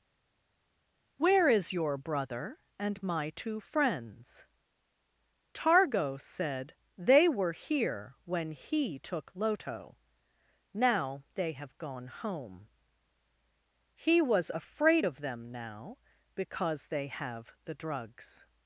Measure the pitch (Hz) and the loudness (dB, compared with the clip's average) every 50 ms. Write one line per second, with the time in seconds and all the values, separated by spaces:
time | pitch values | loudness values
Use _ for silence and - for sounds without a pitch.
0 | _ _ _ _ _ _ _ _ _ _ _ _ _ _ _ _ _ _ _ _ | _ _ _ _ _ _ _ _ _ _ _ _ _ _ _ _ _ _ _ _
1 | _ _ _ - 285 359 392 381 349 285 233 202 170 - 180 175 160 151 139 139 | _ _ _ 2 4 6 6 6 6 6 6 4 2 0 -2 0 0 0 0 -2
2 | 135 165 156 143 135 - 123 120 143 208 302 _ _ _ _ - 202 208 202 202 | -2 -2 -2 -2 -2 -2 -4 -6 -6 -8 -10 _ _ _ _ -4 -4 -4 -2 -2
3 | 196 185 170 160 151 156 - - - 226 214 214 - - - 311 294 254 180 127 | -2 -2 -2 -2 -2 -4 -6 -6 -6 -4 -6 -6 -8 -2 2 2 4 4 2 -2
4 | 117 113 - 113 120 - - - - _ _ _ _ _ _ _ _ _ _ _ | -6 -10 -14 -16 -18 -20 -20 -20 -20 _ _ _ _ _ _ _ _ _ _ _
5 | _ _ _ _ _ _ _ _ _ _ _ - - 320 330 359 392 285 233 196 | _ _ _ _ _ _ _ _ _ _ _ -2 2 6 6 6 6 6 2 0
6 | 156 139 135 135 - - - - 175 147 135 131 135 143 - _ _ _ _ - | 0 0 -2 -6 -10 -12 -6 -4 -2 -2 -2 -4 -6 -8 -12 _ _ _ _ -2
7 | 175 202 269 285 339 349 262 202 190 170 160 - - - 302 285 220 160 117 101 | 4 6 8 8 8 6 4 2 0 0 -2 -6 -4 -4 -2 0 0 0 -2 -4
8 | 104 113 131 _ _ 175 180 170 160 156 156 - - - 311 311 285 208 147 139 | -8 -12 -18 _ _ -4 -4 -2 -2 -4 -8 -12 -6 -2 0 0 0 0 -4 -6
9 | - - 185 160 - - _ 180 208 220 214 - - 139 120 101 87 - - _ | -6 -6 -6 -6 -6 -8 _ -4 -2 -2 -2 -2 -6 -8 -8 -8 -10 -14 -18 _
10 | _ _ _ _ _ _ _ _ _ _ _ _ _ _ - 202 247 247 226 180 | _ _ _ _ _ _ _ _ _ _ _ _ _ _ -2 0 0 2 2 0
11 | 143 135 139 143 - _ _ - 180 165 147 123 147 143 _ _ 165 147 131 127 | -2 -2 -6 -10 -14 _ _ -4 -4 -4 -4 -6 -12 -14 _ _ -8 -8 -8 -8
12 | 123 123 - - - 220 185 156 127 101 92 90 101 _ _ _ _ _ _ _ | -10 -12 -12 -8 -6 -6 -6 -6 -8 -10 -14 -18 -20 _ _ _ _ _ _ _
13 | _ _ _ _ _ _ _ _ _ _ _ _ _ _ _ _ _ _ _ - | _ _ _ _ _ _ _ _ _ _ _ _ _ _ _ _ _ _ _ -4
14 | - 311 330 339 311 247 226 180 165 - - 160 - - - - 294 320 330 330 | 2 4 4 4 4 4 2 2 2 -2 -6 -8 -8 -10 -4 2 4 4 6 6
15 | 254 175 131 - 147 139 123 117 117 120 120 120 117 113 107 104 117 175 262 _ | 2 0 -4 -4 -6 -6 -6 -6 -10 -10 -8 -8 -8 -8 -10 -10 -12 -14 -16 _
16 | _ _ _ _ _ _ _ - 190 _ - - 190 165 156 143 - _ 160 147 | _ _ _ _ _ _ _ -6 -6 _ -2 -2 0 0 0 -2 -4 _ -4 -4
17 | 139 139 - - 147 127 117 117 117 - - _ _ 170 151 - - 160 147 131 | -4 -4 -6 -6 -6 -6 -6 -8 -12 -14 -20 _ _ -10 -10 -8 -6 -6 -4 -4
18 | 113 104 113 - - - - - - _ _ _ _ | -6 -8 -14 -18 -18 -18 -18 -20 -20 _ _ _ _